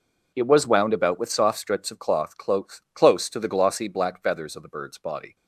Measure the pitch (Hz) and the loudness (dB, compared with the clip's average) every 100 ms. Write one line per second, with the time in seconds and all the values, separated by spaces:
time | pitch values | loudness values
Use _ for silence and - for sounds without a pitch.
0 | _ _ _ - 123 147 131 104 107 107 | _ _ _ -6 4 4 6 2 2 0
1 | 87 90 117 - 107 - - 98 - 110 | 0 -2 -6 0 0 0 -4 -6 -6 -10
2 | - 85 78 - - 98 - - _ - | -2 -2 -2 -8 -2 -2 -4 -20 _ 4
3 | 156 92 - 120 107 95 95 - 110 92 | 4 4 -4 -6 -4 0 0 0 -8 -4
4 | 90 90 98 85 76 - 73 76 69 - | -4 -2 -4 -4 -8 -14 -14 -14 -14 -12
5 | 85 71 - _ | -10 -10 -12 _